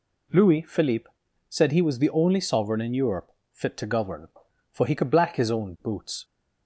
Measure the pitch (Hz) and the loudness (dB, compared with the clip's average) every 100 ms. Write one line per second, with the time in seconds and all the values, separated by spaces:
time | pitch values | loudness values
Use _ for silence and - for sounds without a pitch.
0 | _ _ _ 160 208 156 - - 151 113 | _ _ _ 4 4 4 0 0 0 0
1 | - _ _ _ _ - 151 156 165 120 | -4 _ _ _ _ 0 2 4 0 0
2 | 147 160 175 190 - 120 104 110 117 123 | 0 2 2 0 0 -2 0 -4 -2 -2
3 | 131 90 - _ _ _ 135 - 107 117 | -2 -4 -8 _ _ _ -6 -6 -4 -4
4 | 95 80 80 - _ _ _ - 127 147 | -4 -10 -14 -20 _ _ _ -4 -2 -2
5 | 135 156 170 - 113 113 101 85 - 101 | 2 2 2 -2 -2 -2 -6 -8 -8 -8
6 | - - - _ _ _ | -8 -14 -16 _ _ _